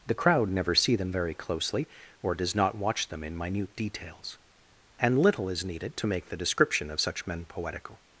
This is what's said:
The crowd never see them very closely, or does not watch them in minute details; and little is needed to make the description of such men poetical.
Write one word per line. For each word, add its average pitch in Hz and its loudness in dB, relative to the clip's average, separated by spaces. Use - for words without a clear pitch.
The 113 0
crowd 135 4
never 90 2
see 123 4
them 92 -2
very 87 0
closely, 98 -2
or 90 2
does 87 -2
not 98 4
watch 104 -2
them 80 -8
in 80 -6
minute 92 -2
details; - -8
and 123 4
little 147 4
is 90 -4
needed 87 -6
to - -2
make 92 -2
the - -6
description 82 2
of 78 -4
such - -4
men 85 -6
poetical. - -10